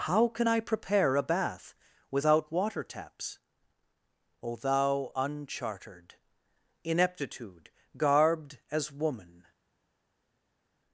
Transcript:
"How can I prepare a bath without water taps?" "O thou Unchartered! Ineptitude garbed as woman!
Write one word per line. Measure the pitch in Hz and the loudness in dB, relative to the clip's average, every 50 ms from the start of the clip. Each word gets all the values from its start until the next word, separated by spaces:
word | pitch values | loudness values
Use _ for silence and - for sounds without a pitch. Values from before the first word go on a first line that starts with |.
| - | -2
"How | - 170 214 233 233 | 2 2 4 2 2
can | 233 - 233 | 2 0 0
I | 226 226 226 | 2 2 0
prepare | 220 - 220 - - - 202 202 175 135 131 | 0 -2 -4 -4 -2 0 2 4 4 4 2
a | 143 135 | 2 2
bath | 131 165 190 180 120 92 87 - - - _ _ _ _ _ _ _ | 0 -2 0 0 -4 -6 -8 -16 -20 -20 _ _ _ _ _ _ _
without | 135 139 139 151 151 160 156 _ 156 | -4 2 4 4 4 4 2 _ -2
water | 175 196 214 - 170 123 | 0 0 0 -4 -6 -10
taps?" | - - 110 85 73 _ - - - - _ _ _ _ _ _ _ _ _ _ _ _ _ _ _ _ _ _ _ _ _ | -8 -10 -12 -12 -12 _ -12 -12 -12 -12 _ _ _ _ _ _ _ _ _ _ _ _ _ _ _ _ _ _ _ _ _
"O | - 117 117 | -8 -8 -8
thou | 110 - 135 139 139 139 139 139 139 135 120 - | -4 0 0 2 2 2 2 2 0 -2 -4 -2
Unchartered! | 131 131 143 147 147 147 - - - 131 113 104 98 - 107 92 90 87 87 - _ _ _ _ _ _ _ _ _ _ _ _ _ _ | -2 -2 -2 -2 -6 -8 -10 -8 -6 -6 -6 -6 -8 -12 -16 -16 -18 -20 -20 -20 _ _ _ _ _ _ _ _ _ _ _ _ _ _
Ineptitude | 165 165 170 180 180 180 - 143 - - - 123 98 90 85 _ - _ _ _ _ - | -2 2 2 2 2 0 -4 -6 -6 -6 -12 -12 -12 -12 -18 _ -20 _ _ _ _ -4
garbed | 127 151 143 143 147 156 160 165 160 151 139 139 - _ _ | 0 2 4 6 6 6 4 2 0 -6 -16 -18 -20 _ _
as | 151 156 143 - 139 | -2 -2 -2 -4 -4
woman! | 143 156 156 131 104 90 85 87 87 - _ _ _ _ _ _ _ _ _ _ _ _ _ _ _ _ _ _ _ _ _ _ _ _ _ _ _ _ _ | -2 -2 -2 -2 -4 -12 -16 -20 -20 -20 _ _ _ _ _ _ _ _ _ _ _ _ _ _ _ _ _ _ _ _ _ _ _ _ _ _ _ _ _